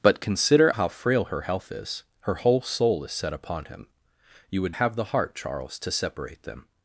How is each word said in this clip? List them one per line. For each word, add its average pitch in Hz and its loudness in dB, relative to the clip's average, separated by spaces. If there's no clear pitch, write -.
"But 101 6
consider 147 4
How 92 0
frail 120 0
her 73 -6
health - -6
is. - -10
Her 95 -2
whole 123 4
soul 104 0
is - -12
set 78 -4
upon 78 -6
him. - -16
You 95 0
would 92 -2
have 117 0
the 110 -2
heart, - -2
Charles, 65 -8
to - -6
separate - -6
them?" - -12